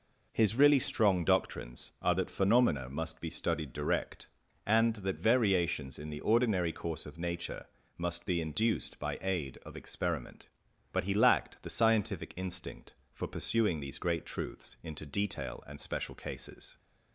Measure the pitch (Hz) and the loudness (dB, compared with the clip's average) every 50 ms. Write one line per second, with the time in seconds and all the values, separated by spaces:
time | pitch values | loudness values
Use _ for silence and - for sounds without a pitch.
0 | _ _ _ _ _ _ _ - 113 101 107 123 143 147 147 131 - - - - | _ _ _ _ _ _ _ 4 4 4 6 6 6 6 6 4 2 -2 0 4
1 | 113 101 95 90 82 90 92 92 - - - - 58 60 60 - - - _ _ | 4 4 4 4 4 4 4 4 2 -4 -8 -8 -8 -8 -10 -10 -12 -12 _ _
2 | - 90 87 90 90 - - - 95 98 110 123 127 104 76 67 64 64 67 76 | 0 0 2 2 0 -2 0 0 2 4 6 6 4 4 2 -2 -4 -4 -4 -4
3 | 80 80 - - - 80 - - - 90 82 78 78 67 - 73 73 80 87 80 | -4 -4 -6 -6 -6 -6 -6 -2 0 0 0 0 -2 -6 -4 -4 0 2 0 0
4 | - - - _ - _ _ _ _ _ _ _ _ 101 107 113 113 117 113 110 | 0 -6 -14 _ -18 _ _ _ _ _ _ _ _ 0 2 2 2 2 0 0
5 | 92 95 85 76 85 110 123 127 117 101 95 90 87 82 - - 69 67 67 - | -2 -2 -2 2 2 2 4 4 4 4 4 4 2 0 -2 -6 -6 -8 -8 -8
6 | 76 78 76 76 - 98 110 120 123 117 101 92 87 85 80 - - 85 80 78 | -6 -6 -6 -2 2 4 4 4 4 2 2 2 0 0 -2 -2 -4 -4 -4 -4
7 | - 76 71 82 85 87 87 85 - - 60 50 - _ _ _ _ _ _ - | -6 -10 -6 -4 -2 -2 -2 -4 -6 -8 -8 -8 -10 _ _ _ _ _ _ -4
8 | 87 87 - - - - 90 85 80 80 73 82 110 117 95 71 - - - _ | -2 -2 -2 -2 -2 0 0 2 0 0 0 2 2 2 2 0 -2 -10 -8 _
9 | - 73 73 - - 98 95 87 71 67 - - - 76 73 73 - - - - | -4 -4 -4 -2 -2 -2 -2 -2 -2 -6 -10 -10 -12 -10 -10 -10 -10 -10 -4 -2
10 | 95 87 82 71 60 52 50 - - _ _ _ _ _ _ _ _ _ - 92 | 0 0 0 0 -4 -10 -14 -16 -20 _ _ _ _ _ _ _ _ _ -4 -2
11 | 85 98 95 104 117 123 98 71 - - - - - 85 - - 117 113 113 107 | 0 2 2 4 6 4 4 2 -2 -10 -20 -12 -4 0 2 4 4 4 4 2
12 | 98 - 98 80 85 - - - 92 92 - - - - 57 57 - - - _ | 0 -2 -6 -6 -6 -8 -6 -6 -4 -4 -4 -4 -6 -6 -8 -10 -16 -20 -20 _
13 | _ _ _ - 92 85 - 87 - - - 113 110 98 85 76 71 67 - - | _ _ _ -6 -6 -4 -2 -4 -2 2 2 4 4 4 2 0 -4 -6 -6 -2
14 | - 87 85 82 - - - - 80 62 58 - - - - _ - 82 76 - | 0 0 -2 -2 -4 -6 -4 -2 -4 -4 -6 -8 -10 -10 -10 _ -8 -8 -6 -6
15 | 80 71 - 101 101 101 - - 67 62 58 - - - 73 71 - - - 71 | -6 -2 0 0 0 0 -2 -4 -6 -6 -6 -10 -10 -10 -8 -8 -4 -4 -4 -4
16 | - - 67 - - 76 67 67 - - - - - - - _ _ _ _ _ | -4 -6 -10 -8 -6 -6 -4 -4 -6 -6 -6 -10 -12 -14 -14 _ _ _ _ _
17 | _ _ | _ _